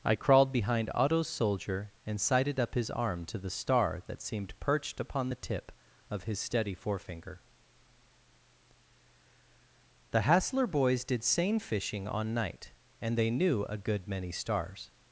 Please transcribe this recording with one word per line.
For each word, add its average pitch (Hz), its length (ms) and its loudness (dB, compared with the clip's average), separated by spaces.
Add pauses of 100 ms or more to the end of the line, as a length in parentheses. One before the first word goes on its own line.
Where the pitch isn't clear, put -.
I 110 120 4
crawled 135 360 6
behind 117 440 0
Otto's 160 320 2
soldier 101 640 -2 (160)
and 104 120 -4
sighted 131 400 2
up 120 140 0
his 113 160 0
arm 95 360 -2
to 101 140 -6
the 95 120 -4
star 92 580 2
that - 140 -8
seemed 101 380 -6
perched - 400 -2
upon 127 300 -2
the 127 80 -2
tip - 360 -6 (380)
of 101 140 -6
his 107 160 -4
steady 107 340 -2
forefinger. 87 680 -8 (2750)
The 110 100 4
Hassler 185 460 2
boys 131 360 2
did 120 200 -2
seine 202 360 0
fishing 101 480 -4
on 110 260 -2
night, 110 380 -4 (300)
and 117 160 0
they 113 120 2
knew 127 380 2
a 104 100 -6
good 101 300 -2
many 92 240 -2
stars. 92 580 -4 (220)